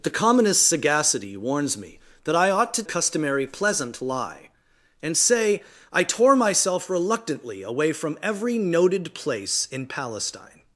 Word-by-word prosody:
The - - -1
commonest 225 -3 +5
sagacity 150 -10 +2
warns 135 +4 -3
me 100 - -18 0.2
that 155 - -1
I 180 +3 +4
ought 235 +4 +1
to 230 - 0
customary 155 -7 -1
pleasant 150 - -3
lie, 130 0 -7 0.5
and 160 +1 -3
say 220 +1 +4 0.3
I 185 - +3
tore 245 +9 +4
myself 195 -7 +2
reluctantly 180 - -4
away 150 +10 -1
from 155 0 -7
every 225 +3 -2
noted 180 -2 +1
place 100 - -2
in 130 0 -8
Palestine. 120 -6 -8
170 Hz, 140 wpm, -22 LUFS, 140-205 Hz, 0.5 s, commonest